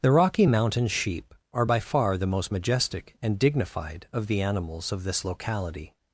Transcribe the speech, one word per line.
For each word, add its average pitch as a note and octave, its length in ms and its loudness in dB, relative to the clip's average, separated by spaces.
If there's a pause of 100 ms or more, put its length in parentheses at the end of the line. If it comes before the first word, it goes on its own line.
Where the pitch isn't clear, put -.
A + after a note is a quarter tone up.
The C3 60 4
Rocky F3+ 380 6
Mountain A#2 420 4
sheep - 480 -4 (180)
are A#2+ 120 0
by A#2 180 2
far G2+ 380 0
the F#2 80 0
most F#2+ 260 -2
majestic G#2 720 -4
and G#2+ 160 -2
dignified F2+ 720 -2
of A2 140 -4
the G2+ 160 0
animals E2+ 480 -4
of F#2 140 -6
this F#2 200 -4
locality. F2+ 720 -6 (180)